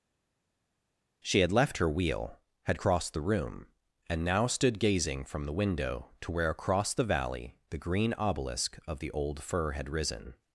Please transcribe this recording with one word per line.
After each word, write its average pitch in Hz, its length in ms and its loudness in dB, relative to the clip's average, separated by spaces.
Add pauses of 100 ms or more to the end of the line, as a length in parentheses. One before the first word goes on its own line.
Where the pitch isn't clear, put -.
(1200)
She - 160 4
had 87 140 4
left 127 240 4
her 85 120 2
wheel, 73 480 -2 (260)
had 87 160 0
crossed 90 360 2
the 80 80 0
room, 65 460 -2 (420)
and 82 160 0
now 98 220 4
stood 120 320 2
gazing 82 460 2
from 73 200 -6
the 73 80 -4
window 73 560 -2 (120)
to - 100 -6
where 82 180 2
across 95 460 0
the 139 80 2
valley 64 560 -2 (100)
the 85 80 -6
green 98 380 2
obelisk 73 720 -2
of 73 120 -6
the 76 120 -6
old 73 300 -2
fir 80 300 -2
had 71 160 -4
risen. 65 460 -4 (220)